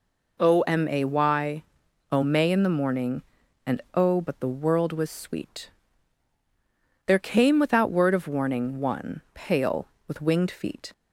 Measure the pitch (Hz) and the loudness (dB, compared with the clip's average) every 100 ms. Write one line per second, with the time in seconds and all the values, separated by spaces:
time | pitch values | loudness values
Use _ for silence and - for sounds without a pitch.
0 | _ _ _ _ 170 170 170 165 156 143 | _ _ _ _ 4 4 4 0 0 0
1 | 139 147 147 147 147 151 _ _ _ _ | 0 2 2 2 -2 -8 _ _ _ _
2 | _ 139 139 151 165 190 196 156 139 131 | _ -2 2 2 2 2 2 0 0 -2
3 | 123 131 - _ _ _ - 127 - - | -4 -6 -10 _ _ _ -6 -6 -2 0
4 | 180 180 170 - 131 131 156 165 170 160 | 0 0 -4 -6 -6 -2 0 0 0 -4
5 | 160 - - 80 - - - _ _ _ | -6 -8 -10 -10 -10 -16 -20 _ _ _
6 | _ _ _ _ _ _ _ _ _ _ | _ _ _ _ _ _ _ _ _ _
7 | - 190 - 214 254 302 294 226 226 175 | 0 0 2 2 4 4 2 2 2 2
8 | 185 185 165 143 135 123 123 135 135 95 | 4 2 -2 -2 -2 -2 -4 -4 -4 -4
9 | - - _ - - 156 127 76 - _ | -8 -12 _ -20 -4 -2 0 -4 -6 _
10 | - 151 151 165 180 - - - - _ | -12 -6 0 0 0 -4 -10 -10 -18 _
11 | _ | _